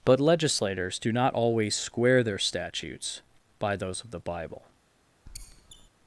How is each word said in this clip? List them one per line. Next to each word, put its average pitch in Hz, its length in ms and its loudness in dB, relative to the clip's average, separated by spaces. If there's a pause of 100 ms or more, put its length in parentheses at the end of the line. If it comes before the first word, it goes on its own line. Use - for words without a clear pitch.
But 131 160 6
legislators 123 760 0
do 117 140 -2
not 123 240 0
always 113 420 2
square 123 480 2
their 101 160 -2
statutes - 840 -6 (380)
by 104 160 0
those 92 260 -6
of 113 100 -18
the 87 100 -10
Bible. 82 480 -10 (1400)